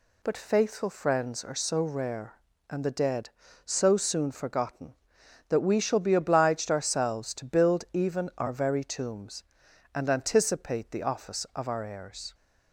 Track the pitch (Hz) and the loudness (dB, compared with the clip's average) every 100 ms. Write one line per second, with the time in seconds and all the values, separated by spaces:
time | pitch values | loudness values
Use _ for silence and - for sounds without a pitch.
0 | _ _ - - - 214 214 - 202 - | _ _ -8 -8 2 2 2 -2 -8 -2
1 | 151 131 123 117 - 131 - 160 160 139 | 0 0 -2 -8 -8 -6 -2 -2 -2 -2
2 | 127 117 107 - _ _ _ 143 139 131 | -4 -4 -10 -16 _ _ _ -4 -4 0
3 | 139 127 110 _ - - - - 190 202 | 0 0 -6 _ -20 -20 -8 2 4 4
4 | - 165 143 - 127 135 120 _ 82 _ | 2 0 -2 -4 -4 -2 -4 _ -18 _
5 | _ _ - - _ 151 170 214 - 220 | _ _ -20 -20 _ 2 4 2 2 0
6 | 185 185 165 165 160 160 - 151 - 143 | 4 2 6 6 6 2 0 -2 0 0
7 | 123 110 110 - 127 165 170 175 - 180 | 0 -2 -8 -12 0 4 6 4 -2 -2
8 | 185 175 180 - 120 127 139 139 135 - | -2 -2 -8 -4 -6 0 0 0 -4 -6
9 | 123 107 101 - _ _ _ _ _ 143 | -6 -8 -12 -16 _ _ _ _ _ -4
10 | 139 131 - 220 208 - - 117 - 107 | 0 0 4 4 4 -4 -4 -6 -4 -4
11 | 107 127 - 101 - - 123 117 107 101 | -4 -4 -8 -10 -8 -8 -4 -6 -6 -10
12 | 95 - - _ _ _ _ | -12 -14 -16 _ _ _ _